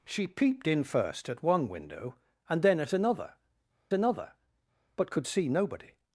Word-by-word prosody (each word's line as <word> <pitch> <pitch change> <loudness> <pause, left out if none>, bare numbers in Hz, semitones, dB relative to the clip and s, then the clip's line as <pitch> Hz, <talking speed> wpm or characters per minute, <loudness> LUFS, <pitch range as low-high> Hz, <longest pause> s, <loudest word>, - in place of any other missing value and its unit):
She 200 -3 -3
peeped 260 +3 +1
in 155 -2 +3
first - - -2
at 120 +2 -7
one 170 -6 +3
window 90 +10 -11 0.3
and 165 0 +1
then 195 -4 +6
at 150 - -4
another 220 +6 0 0.6
another, 230 +6 +1 0.6
but - - -1
could - - -2
see 185 -9 0
nobody. 195 +8 -2
175 Hz, 155 wpm, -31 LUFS, 140-200 Hz, 0.6 s, then